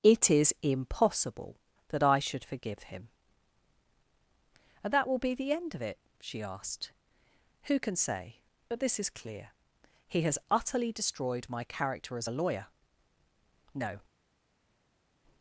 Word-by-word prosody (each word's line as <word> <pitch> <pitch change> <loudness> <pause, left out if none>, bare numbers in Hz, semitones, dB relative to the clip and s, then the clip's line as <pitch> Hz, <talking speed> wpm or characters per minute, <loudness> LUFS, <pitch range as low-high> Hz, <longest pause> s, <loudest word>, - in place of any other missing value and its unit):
It 215 -3 +10
is 150 0 +8
impossible 130 -3 +1 0.3
that 150 - -2
I 140 -1 +7
should 135 -3 -3
forgive 115 -6 -8
him." 95 +5 -14 1.7
"And - - -3
that 280 -2 +5
will 260 -1 +1
be 255 0 0
the 270 +2 -3
end 325 +2 -2
of - - -9
it?" - - -6 0.2
she - - -8
asked. - - -6 0.7
"Who 285 -1 +2
can 215 -7 -3
say? 115 - -1 0.3
But 235 0 -5
this 260 -5 +1
is 205 - 0
clear. 110 -4 -13 0.6
He 175 - +1
has 160 -3 +2
utterly 235 +1 +2
destroyed 130 - -2
my 120 -1 -5
character 130 -1 -4
as 115 -1 -3
a 115 - -3
lawyer." 165 +9 -2 1.1
"No. - - -5
150 Hz, 135 wpm, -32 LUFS, -, 1.7 s, It